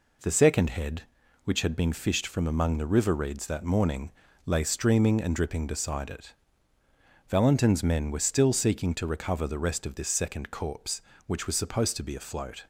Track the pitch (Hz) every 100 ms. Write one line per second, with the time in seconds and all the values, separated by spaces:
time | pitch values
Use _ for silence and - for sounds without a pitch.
0 | _ _ 90 - 151 123 80 - 73 82
1 | - _ _ _ - 95 90 82 85 85
2 | - 87 - - 80 80 82 78 76 110
3 | 101 76 71 71 - 76 85 101 92 67
4 | 73 _ _ _ - 82 78 - 120 110
5 | 110 110 87 82 80 82 73 76 - 71
6 | 71 - - _ _ _ _ _ _ _
7 | _ _ _ 92 123 143 117 92 85 82
8 | 73 73 - - 135 120 117 98 90 82
9 | 82 78 - 87 76 73 85 - 76 69
10 | 78 - 85 - 71 - 82 - - -
11 | _ - - 87 - - - - 113 -
12 | 73 67 - 76 69 -